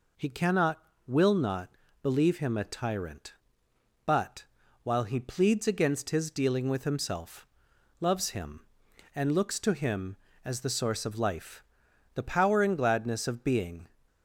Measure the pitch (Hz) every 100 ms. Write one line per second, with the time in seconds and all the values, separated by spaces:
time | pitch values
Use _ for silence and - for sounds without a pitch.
0 | _ _ 147 - 175 185 165 160 _ _
1 | - 135 196 202 113 92 90 _ _ _
2 | 139 135 160 170 139 110 101 - 120 104
3 | 85 73 - - _ _ _ _ _ _
4 | - 147 92 - - _ _ _ 123 120
5 | 107 127 - - 196 220 - 185 151 139
6 | - 156 160 - 131 127 131 135 147 143
7 | - 87 85 - - _ _ _ _ _
8 | 170 185 - 107 76 76 - _ _ -
9 | - - 143 156 202 - 220 147 139 101
10 | 95 95 _ _ 127 123 127 - 117 107
11 | 113 107 110 80 - - _ _ _ _
12 | _ - 135 175 196 208 202 175 123 113
13 | 113 113 - 120 143 120 87 85 82 _
14 | _ _